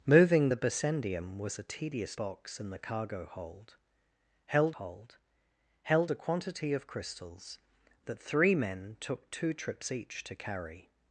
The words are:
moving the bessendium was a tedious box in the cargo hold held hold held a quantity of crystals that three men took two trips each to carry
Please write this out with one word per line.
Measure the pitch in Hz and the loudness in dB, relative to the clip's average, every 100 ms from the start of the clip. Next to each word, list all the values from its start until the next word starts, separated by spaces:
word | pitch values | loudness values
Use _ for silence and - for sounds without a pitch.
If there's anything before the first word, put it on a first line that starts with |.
moving | - 151 180 165 139 | 10 10 10 6 4
the | |
bessendium | 120 123 - 147 156 107 90 90 98 | 4 0 0 -2 -2 -2 -4 -6 -6
was | 101 - | -6 -8
a | |
tedious | 98 - 156 131 92 - | -12 -8 -6 -4 -6 -6
box | 101 90 - - | -6 -8 -14 -10
in | 104 | -8
the | 92 | -8
cargo | - 110 107 101 80 | -6 -6 -4 -8 -10
hold | - 82 78 110 _ _ _ _ _ _ _ - | -10 -12 -14 -20 _ _ _ _ _ _ _ 0
held | 147 156 | 2 4
hold | 156 92 92 113 - _ _ _ _ _ _ | 0 -12 -12 -18 -20 _ _ _ _ _ _
held | - 160 170 | 2 4 4
a | |
quantity | 143 - 175 185 - 151 | -2 -2 -2 -4 -6 -2
of | 139 - | -4 -4
crystals | 110 95 - 87 87 - - _ _ _ _ | -8 -8 -12 -14 -14 -16 -18 _ _ _ _
that | - 110 | -12 -10
three | - 147 185 | -2 4 4
men | 180 104 92 98 110 | 4 0 -4 -10 -12
took | - 131 _ | -6 -6 _
two | - 165 | -4 -4
trips | 156 - 113 - | -2 -6 -6 -6
each | 127 - - | -6 -6 -12
to | - - | -12 -10
carry | - 95 82 85 _ _ _ | -6 -6 -6 -12 _ _ _